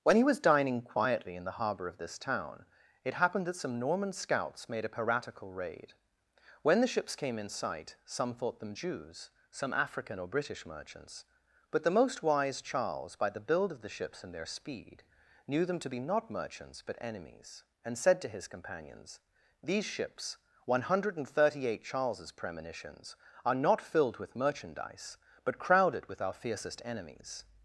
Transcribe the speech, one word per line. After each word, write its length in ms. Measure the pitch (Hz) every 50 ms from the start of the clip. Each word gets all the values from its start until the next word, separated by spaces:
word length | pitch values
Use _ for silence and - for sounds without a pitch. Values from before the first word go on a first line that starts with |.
| _
When 120 | 151 185
he 80 | 220 254
was 160 | 294 269 -
dining 420 | - 175 151 143 139 135 123 117
quietly 540 | 120 - - 107 107 127 120 - - 92 87
in 80 | 90 90
the 160 | 92 - -
harbour 280 | 113 107 101 95 90
of 120 | 87 85 -
this 180 | 85 82 -
town, 480 | - - 135 127 107 80 67 53 - - _ _ _ _ _ _ _ _
it 80 | 131 131
happened 320 | - 180 180 - 202 180
that 100 | 175 175
some 240 | - - 135 120 120
Norman 340 | 123 135 170 196 202 196 185
scouts 540 | - - - 147 113 87 71 - - -
made 160 | - 117 110 107
a 60 | 110
piratical 640 | - - 113 113 117 123 - - - - 104 95 92
raid. 400 | 92 90 85 - - - - - _ _ _ _ _ _ _ _ _ _ - - - _
When 180 | 143 175 226
the 60 | 254
ships 280 | 240 - 220 - - -
came 220 | - 151 131 117
in 120 | 110 104 101
sight 480 | - - - 107 87 78 80 - - _ _
some 300 | - - - 131 123 120
thought 260 | - 127 117 - -
them 140 | 113 104
Jews, 600 | 101 - - 180 151 92 73 78 85 - - - _ _ _ _
some 220 | - - 143 131
African 440 | - 131 143 - - 139 - - 107
or 120 | 92 90 90
British 360 | 104 143 147 - 101 - -
merchants, 600 | 85 78 76 71 - - 80 76 76 - - - _ _ _ _ _ _ _ _ _
but 100 | - 156
the 160 | 151 165 180 226
most 240 | 269 254 - -
wise 380 | - 160 147 143 139 139 131 -
Charles, 560 | - - - 135 117 95 76 69 67 87 -
by 120 | _ 107 101
the 120 | 98 107
build 320 | 104 - 156 180 202 190
of 80 | 156 120
the 80 | 107 101
ships 340 | - - 98 - - -
and 100 | - 92
their 140 | 85 82 80
speed, 560 | - - - _ 147 135 98 - - 87 - _ _ _ _ _ _ _ _ _ -
knew 160 | 139 156 180
them 160 | 175 180 165
to 80 | - 135
be 100 | 127 123
not 320 | 127 151 196 220 220 -
merchants 500 | 104 90 78 67 - - - 67 67 -
but 160 | - - - -
enemies, 640 | - 117 107 98 80 64 55 55 - - - - _ _ _ _
and 160 | _ 117 120 117
said 220 | - 185 185 180
to 80 | - 117
his 180 | 104 98 -
companions:" 720 | - - 92 - - 95 82 78 69 58 52 50 - - - _ _ _ _ _ _ _ _
These 220 | - 139 185 214 190
ships 520 | - - - 95 - _ - - - - _ _ _ _ _ _
one 160 | - 123 127
hundred 440 | 123 - 180 196 190 208 180 160 135
thirty 320 | - - 151 151 151 143
eight 260 | 143 131 120 107 98 -
CHARLES'S 480 | - - 131 131 123 104 92 85 78
PREMONITIONS 840 | - - - 92 85 82 80 82 82 - - 76 73 76 - - - _ - - - - -
are 80 | 123 127
not 260 | 131 139 170 220 214
filled 380 | - - - 160 147 120 104 -
with 180 | 98 - -
merchandise, 800 | 113 131 147 143 - - 85 73 71 - - - - - - - _ _ _ - _ _
but 120 | 131 120 -
crowded 480 | - - 180 190 190 170 127 92 -
with 140 | - 98 -
our 140 | 101 95 -
fiercest 480 | - - 120 107 98 - 87 - - -
enemies." 600 | 117 120 107 87 78 62 - - - - - - - - -